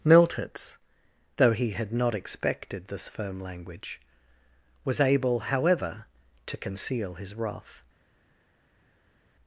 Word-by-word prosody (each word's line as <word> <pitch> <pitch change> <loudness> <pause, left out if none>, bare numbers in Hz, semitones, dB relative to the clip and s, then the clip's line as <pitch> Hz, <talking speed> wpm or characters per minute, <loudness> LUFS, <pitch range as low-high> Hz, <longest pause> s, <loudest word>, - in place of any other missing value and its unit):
Miltitz, 165 +2 +6 0.6
though 120 -3 +8
he 115 0 0
had 110 +1 -4
not 120 -1 +2
expected 100 - -3
this - - -5
firm 95 -3 -6
language, 90 -2 -10 0.8
was 130 +1 0
able, 130 -3 +4
however, 135 -3 +1 0.4
to - - -5
conceal 100 0 -3
his 100 +3 -10
wrath. 110 -2 -7
115 Hz, 100 wpm, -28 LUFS, 100-130 Hz, 0.8 s, though